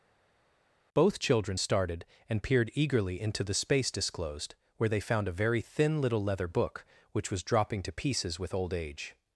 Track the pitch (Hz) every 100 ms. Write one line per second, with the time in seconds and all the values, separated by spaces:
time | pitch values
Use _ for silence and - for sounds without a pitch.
0 | _ _ _ _ _ _ _ _ _ -
1 | 180 - - 117 101 92 - 104 90 85
2 | - - _ 110 - 131 117 - 147 127
3 | 95 90 107 - 104 95 - 139 120 -
4 | - - 80 73 - - _ _ 110 104
5 | - 110 98 87 110 117 - - 151 156
6 | 131 113 101 98 87 120 95 - - -
7 | _ 107 - 95 - 113 104 107 - -
8 | 147 117 95 85 92 98 90 90 78 73
9 | - - _